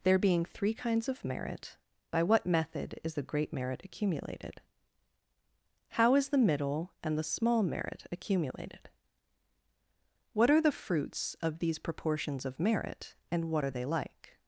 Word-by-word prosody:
There 185 0 +6
being 180 -3 +3
three 205 +4 -1
kinds 230 -1 -1
of 265 0 -3
merit, - - -6 0.3
by 165 0 +2
what 220 +5 +4
method 165 -2 -1
is 160 0 -3
the 145 - -1
great 150 +2 -2
merit 130 0 -3
accumulated? 190 0 -4 1.3
How 235 +3 +5
is 280 -1 +3
the 285 - +2
middle 155 - +2
and 155 -1 0
the 155 - 0
small 230 +7 +2
merit 180 - -3
accumulated? 175 - -3 1.4
What 230 +3 +5
are 305 +2 +8
the 310 -1 +5
fruits 165 - -2
of 165 -1 -2
these 165 -2 -1
proportions 155 -4 -3
of 130 +1 -6
merit 215 +6 -1
and 165 -1 -1
what 155 -3 +1
are 135 - 0
they 125 -1 -4
like? 160 +2 -5
170 Hz, 155 wpm, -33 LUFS, 155-220 Hz, 1.4 s, are